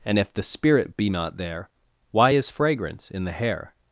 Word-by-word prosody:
And 105 0 +1
if 100 -1 +1
the 105 - -4
spirit 150 +7 +2
be 105 -1 +1
not 85 -4 -3
there, 85 0 -8 0.4
Why 130 - +7
is 140 0 +3
fragrance 150 -2 -2
in 95 -1 -5
the 90 - -5
hair? 115 +4 -4
105 Hz, 200 wpm, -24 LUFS, 90-130 Hz, 0.4 s, Why